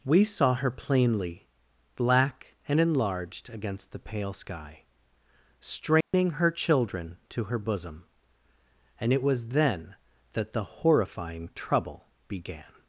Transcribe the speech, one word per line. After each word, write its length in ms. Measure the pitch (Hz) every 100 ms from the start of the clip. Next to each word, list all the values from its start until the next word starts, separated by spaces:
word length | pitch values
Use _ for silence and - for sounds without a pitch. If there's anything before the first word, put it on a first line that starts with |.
We 200 | 131 170
saw 320 | 208 - 131
her 160 | 127 131
plainly, 720 | 131 - 135 123 110 90 87 _ _ _ _ _
black 600 | - 123 127 135 - - _ -
and 120 | 147
enlarged 720 | 170 147 107 92 90 - -
against 400 | 113 101 98 -
the 80 | -
pale 340 | - 110 98
sky, 480 | 95 - 85 76 76 _ _ _ _ _ _ _ _
straining 720 | - - - 156 - 185 180
her 180 | 147 170
children 680 | 165 - 143 117 90 85 82 _
to 140 | -
her 140 | 101 117
bosom. 460 | 104 98 85 78 - _ _ _ _ _ _ _ _ _
And 140 | 117
it 80 | 131
was 280 | 139 127 117
then 440 | 135 147 90 87 - _ _ _
that 200 | - 104
the 100 | 117
horrifying 880 | 98 - 160 147 95 - 85 82 85
trouble 540 | - - 131 82 - _ _ _
began. 440 | 95 85 78 - -